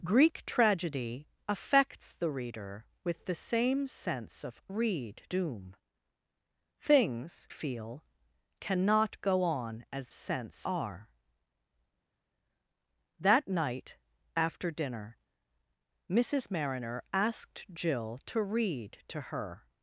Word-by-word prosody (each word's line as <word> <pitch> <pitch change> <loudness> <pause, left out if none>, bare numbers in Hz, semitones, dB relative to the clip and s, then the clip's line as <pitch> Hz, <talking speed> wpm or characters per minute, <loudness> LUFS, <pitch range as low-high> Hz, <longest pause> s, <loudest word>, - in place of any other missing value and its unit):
Greek 260 - +6
Tragedy 155 - +2 0.2
affects 275 +8 +3
the 170 -2 -1
reader 110 -5 -7 0.2
with 170 -2 -3
the 180 - -1
same 255 +9 +2
sense - - -4
of - - -8
read 190 - -2
doom. 120 - -3 1.0
Things, 175 - +3
feel, 125 -1 -6 0.5
cannot 205 +3 +3
go 185 -2 +3
on 125 -10 -1
as 135 -2 -6
sense - - -4
are. - - -3 2.1
That 215 +8 +6
night, 155 -9 -2 0.4
after 165 +1 +1
dinner, 120 -8 -5 0.9
Missus 245 +6 +3
Mariner 130 -8 -2
asked 215 +3 0
Jill 125 -9 -1
to 225 - +1
read 195 - -1
to - - -5
her. - - -6
165 Hz, 95 wpm, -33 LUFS, -, 2.1 s, Greek